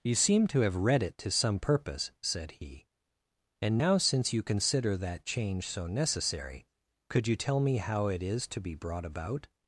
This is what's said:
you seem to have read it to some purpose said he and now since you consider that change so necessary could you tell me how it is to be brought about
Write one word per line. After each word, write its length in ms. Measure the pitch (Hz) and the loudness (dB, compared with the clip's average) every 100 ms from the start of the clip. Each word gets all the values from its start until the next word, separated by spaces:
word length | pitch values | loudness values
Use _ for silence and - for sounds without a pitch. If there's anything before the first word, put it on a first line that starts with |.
you 120 | 120 | 2
seem 320 | 117 - 208 220 | 2 4 4 4
to 140 | 139 | 4
have 140 | 107 | 2
read 280 | 90 104 139 | 4 4 4
it 140 | 90 - | 2 -4
to 100 | 101 | -2
some 300 | - 113 101 | 0 2 0
purpose 520 | - 147 - 71 - _ | 2 0 0 -6 -8 _
said 320 | - 90 80 | -4 -4 -6
he 340 | - 71 69 _ _ _ _ _ _ _ _ | -12 -14 -14 _ _ _ _ _ _ _ _
and 160 | 107 | 0
now 220 | 113 165 190 | 2 4 4
since 340 | - 135 123 | 4 2 2
you 120 | 113 | -2
consider 520 | - 104 - 135 117 | 0 0 2 0 0
that 300 | 95 92 87 | 0 -2 -6
change 420 | - - 104 92 - | -6 -4 -2 -2 -4
so 200 | - 85 | -6 -4
necessary 800 | 110 156 - - 78 69 65 _ _ _ _ _ | -2 0 -2 -4 -4 -8 -12 _ _ _ _ _
could 180 | 135 113 | 0 2
you 80 | |
tell 240 | 110 - 139 | -2 0 0
me 180 | 139 123 | 2 0
how 300 | 92 107 104 | 0 0 0
it 160 | 90 | -2
is 240 | 90 113 - | -2 -4 -4
to 140 | - | -8
be 140 | 92 | -6
brought 300 | 76 85 87 | -6 -6 -6
about 440 | 85 80 82 139 - _ | -6 -8 -6 -6 -8 _